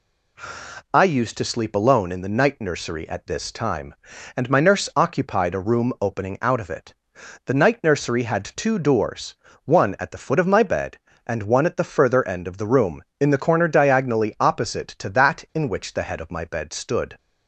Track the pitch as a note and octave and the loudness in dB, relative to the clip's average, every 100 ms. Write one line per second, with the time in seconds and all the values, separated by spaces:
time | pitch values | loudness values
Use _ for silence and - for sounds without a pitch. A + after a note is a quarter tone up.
0 | _ _ _ - - - - - _ C#3 | _ _ _ -20 -16 -16 -16 -18 _ 4
1 | F#3+ C3+ A2+ - A#2+ A#2+ A2 G#2 A2+ B2+ | 4 2 -2 -4 -6 -4 -2 2 4 4
2 | F2 F#2 F#2+ G#2+ C#3+ - G2 D#2+ - D#2+ | 2 -6 -4 0 0 0 -6 -6 -6 -8
3 | D#2+ E2+ - D2+ - - A2+ D#2+ C#2 - | -8 -10 -6 -6 -6 -6 -4 -4 -8 -18
4 | - - - - B2 C3+ E3+ G3 - - | -20 -20 -10 -6 2 4 6 4 0 0
5 | E3+ - - G2+ F2+ F#2+ F#2+ A#2+ B2 - | 0 0 -2 0 0 -2 0 0 0 -2
6 | G2+ F#2+ F#2+ F#2+ A#2+ B2+ F2+ D#2+ - _ | -4 -2 -8 -4 -2 -2 -4 -10 -12 _
7 | _ - - - - C3 F#3 A#3+ D#3+ C#3+ | _ -20 -20 -14 -2 4 4 4 0 0
8 | - A#2+ A2+ G#2 G2 - A3 A3 D3 B2 | 0 -4 -2 -6 -6 -6 -4 0 2 2
9 | D#2+ - - _ _ _ - E3 A2+ F2+ | 0 -6 -16 _ _ _ 2 2 2 -2
10 | F2+ - - - F3+ G3+ G3+ D#2 C#2 - | -10 -10 -2 0 2 2 2 -2 -4 -12
11 | _ _ - A#2 G2+ B2 E3+ - E3 - | _ _ -8 -6 0 2 2 -2 -4 2
12 | C3 B2+ A2 F2+ F2+ F#2+ G#2 C3 G2 C#2 | 4 4 0 -6 -8 -8 2 2 2 -4
13 | _ _ C#3+ C#3 - E3 E3+ D3+ C#3+ C3 | _ _ 0 2 2 2 4 4 4 4
14 | C3 A2 G#2+ - C#3 - A2+ F2 D2 - | 2 0 0 2 0 0 -6 -6 -8 -10
15 | A2 G#2 C#3 E3 - D#3+ C#3+ F2+ - - | -2 4 4 2 -8 -4 -2 -4 -4 -6
16 | E2 E2 D#2+ E2+ E2+ E2 D2+ - - A2+ | -6 -8 -8 -8 -6 -8 -8 -12 -4 -4
17 | C#2+ - _ _ | -4 -10 _ _